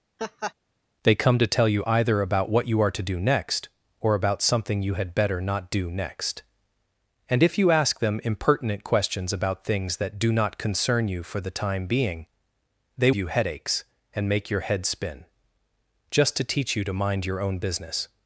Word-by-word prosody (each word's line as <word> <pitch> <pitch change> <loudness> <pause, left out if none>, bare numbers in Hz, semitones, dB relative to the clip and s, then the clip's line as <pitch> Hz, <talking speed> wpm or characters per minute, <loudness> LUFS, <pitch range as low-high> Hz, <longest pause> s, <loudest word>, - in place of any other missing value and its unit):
They 110 - +7
come 125 +3 +4
to 120 - +5
tell 115 0 +3
you 105 -1 +1
either 115 -2 +3
about 100 +1 0
what 120 +3 +2
you 110 -1 +1
are 105 -2 +3
to 100 - -4
do 95 -1 -4
next, - - +1 0.3
or 110 -1 +2
about 100 0 0
something 105 -4 +2
you 100 0 -2
had 90 -2 -5
better 100 -3 +1
not 95 -1 -4
do 95 -4 -2
next; 95 +2 -4 0.9
and 125 +3 +3
if 170 +3 +5
you 190 -4 +5
ask 155 -5 +4
them 110 -1 0
impertinent 110 -2 0
questions 95 -2 0
about 95 0 -3
things 95 -5 -1
that 100 +1 -5
do 115 - +3
not 110 -2 0
concern 110 +3 +1
you 90 -3 -5
for 100 +5 -6
the 95 0 -6
time 95 -1 -3
being, 90 -8 -1 0.7
they 125 +1 +6
you 95 -3 -3
headaches 75 - -1 0.3
and 105 -1 -2
make 100 0 -1
your 100 -3 -1
head 95 -3 -2
spin: - - -2 0.9
just 145 -1 +4
to 130 - +1
teach 130 0 -1
you 105 - -1
to 100 - -4
mind 100 0 -2
your 95 0 -3
own 95 -1 -3
business. 90 -2 -3
100 Hz, 185 wpm, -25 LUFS, 95-115 Hz, 0.9 s, They